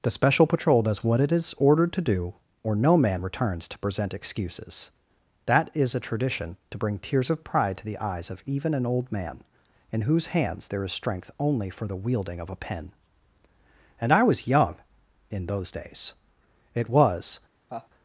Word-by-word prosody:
The 120 - +1
Special 135 - +6
Patrol 165 -7 +3
does 110 0 -1
what 115 +2 +3
it 145 - +2
is 170 0 +2
ordered 155 +5 +5
to 190 - -2
do, 90 - -2 0.3
or 110 -1 -1
no 150 +12 +5
man 105 - +2
returns 95 -2 -4
to - - -11
present 100 0 -3
excuses. - - -1 0.5
That - - +3
is 135 -6 +3
a 125 - -1
tradition 115 -9 -4
to - - -10
bring 105 -2 -3
tears 135 0 -1
of 160 0 -2
pride 95 -2 -1
to - - -16
the 105 -2 -8
eyes 95 -5 -4
of 95 - -11
even 140 +3 -2
an 125 -3 -1
old 125 +1 -2
man, 95 -6 -7 0.5
in 110 0 -3
whose 160 +7 +1
hands 170 -3 -2
there 100 -1 -4
is 90 - -5
strength 90 0 -5
only 140 -9 -1
for 105 +4 -8
the 95 - -7
wielding 95 -5 -4
of 85 +1 -10
a 95 - -10
pen. - - -10 1.1
And - - +2
I - - +7
was - - +3
young, - - +3 0.5
in 95 -5 -7
those 100 -2 -2
days. - - +2 0.6
It 120 -1 -3
was 140 -1 +5
110 Hz, 185 wpm, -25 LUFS, 95-140 Hz, 1.1 s, I